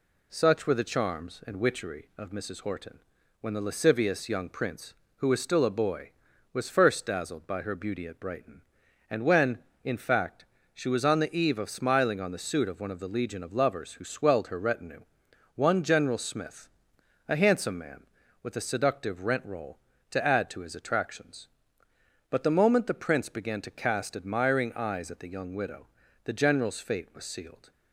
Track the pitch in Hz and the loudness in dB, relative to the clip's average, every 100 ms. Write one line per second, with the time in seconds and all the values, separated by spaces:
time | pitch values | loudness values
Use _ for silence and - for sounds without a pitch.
0 | _ _ _ - 160 156 - 120 113 135 | _ _ _ 2 4 4 2 0 2 0
1 | 104 80 85 - - 95 123 123 87 73 | 0 -2 -10 -12 -12 0 0 0 -10 -12
2 | - - 101 101 95 92 104 92 - - | -14 -14 -10 -10 -10 -8 -6 -8 -10 -20
3 | _ _ _ _ 113 104 101 - 160 123 | _ _ _ _ -6 -4 -4 4 4 4
4 | 104 92 - 101 87 - 104 78 - _ | 0 -2 -4 -4 -6 -6 -6 -6 -18 _
5 | _ _ 139 123 - 175 117 98 107 78 | _ _ 0 0 2 2 2 2 -2 -2
6 | 69 _ _ _ _ 131 - - 170 - | -12 _ _ _ _ -6 0 6 6 6
7 | - 95 85 80 - 95 95 92 101 90 | -4 -4 -4 -10 -6 -6 -4 -4 -4 -6
8 | 85 80 95 85 - - _ _ _ _ | -8 -10 -8 -8 -12 -20 _ _ _ _
9 | _ 110 127 175 135 117 _ _ 135 120 | _ -2 4 4 4 0 _ _ -6 -6
10 | - 120 87 _ - _ _ - 131 123 | 2 2 2 _ -20 _ _ -8 -2 2
11 | 143 156 156 170 165 110 98 - 127 131 | 4 4 2 2 0 0 -4 -2 2 4
12 | 123 101 92 90 - 156 104 85 101 92 | 4 0 -4 -6 -2 0 0 -2 -8 -6
13 | 95 113 120 101 85 104 135 92 71 - | -4 -2 -2 -6 -6 2 2 0 -12 -14
14 | - - 151 127 - 90 107 - 85 - | -14 2 4 4 2 -4 -2 -2 -6 -16
15 | - _ _ _ _ - 147 190 143 156 | -20 _ _ _ _ 2 4 4 4 4
16 | 143 113 - 110 82 - - _ _ _ | 4 0 -4 -8 -10 -14 -20 _ _ _
17 | _ _ - 151 208 185 - 90 78 69 | _ _ -4 2 4 4 0 -6 -10 -16
18 | _ _ _ _ 120 117 - 123 139 - | _ _ _ _ -8 -8 -4 2 2 2
19 | 113 90 98 127 107 92 71 - _ _ | -6 -4 -2 -2 -4 -10 -10 -16 _ _
20 | _ 127 143 127 98 101 85 - - 113 | _ 0 2 2 2 -8 -10 -12 -2 -2
21 | 92 - 90 - - _ _ _ _ _ | -2 -10 -18 -20 -20 _ _ _ _ _
22 | _ _ _ 131 156 160 220 240 214 - | _ _ _ 0 2 6 6 6 2 -4
23 | - 151 - 113 107 107 - - 123 107 | 0 0 0 -6 -4 -6 -8 -4 0 0
24 | - 101 95 110 131 135 120 110 113 95 | -4 -8 -4 0 2 2 0 -4 -4 -4
25 | 82 - 90 95 92 95 92 73 - _ | -6 -12 -10 -8 -8 -6 -6 -8 -18 _
26 | _ _ - 110 147 143 113 - - 101 | _ _ -8 2 2 4 0 -4 -4 -4
27 | - - - - 80 - - _ _ | -4 -16 -12 -12 -12 -18 -20 _ _